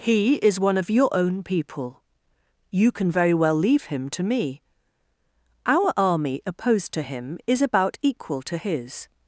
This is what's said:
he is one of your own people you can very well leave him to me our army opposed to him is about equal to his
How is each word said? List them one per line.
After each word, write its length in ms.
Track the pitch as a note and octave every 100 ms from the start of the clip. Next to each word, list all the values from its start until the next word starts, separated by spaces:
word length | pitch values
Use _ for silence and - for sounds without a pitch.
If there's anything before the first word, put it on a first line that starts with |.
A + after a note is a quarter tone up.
he 360 | - A3 G#3 D4
is 220 | G#3+ F#3+
one 180 | G3 F#3+
of 120 | F3+
your 260 | A3 C4+
own 280 | F3+ F3+ F#3+
people 580 | F3+ F#3 D3 - B2 - _ _ _ _ _ _ _
you 200 | F#3 A#3
can 200 | - F#3
very 240 | E3+ F3
well 180 | E3+ D#3+
leave 320 | D#3 G3 C#4+ -
him 160 | C#3 C3+
to 140 | -
me 400 | F#3 B3 D3 C#3 _ _ _ _ _ _ _ _ _ _ -
our 260 | D4 G4+
army 460 | - G3 E3 D3 C3
opposed 480 | - - B3 A3 -
to 100 | -
him 340 | C#3+ C3 B2 E3+
is 160 | - B3
about 380 | C4+ G3 F#3+ -
equal 400 | C#4+ - - C3+
to 160 | -
his 540 | E3 G#3 D3+ A#2+ - - _